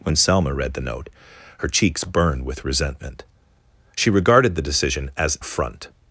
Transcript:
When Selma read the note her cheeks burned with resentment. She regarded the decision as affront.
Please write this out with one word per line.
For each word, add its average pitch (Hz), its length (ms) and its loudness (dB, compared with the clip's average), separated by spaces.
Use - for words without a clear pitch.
When 78 120 0
Selma 87 380 2
read 65 200 -4
the 65 80 -6
note 62 280 -8
her - 80 -4
cheeks - 360 0
burned 85 400 0
with 64 220 -8
resentment. - 580 -6
She - 140 2
regarded 110 460 6
the 76 80 -2
decision 69 520 -2
as 78 220 -2
affront. - 500 -6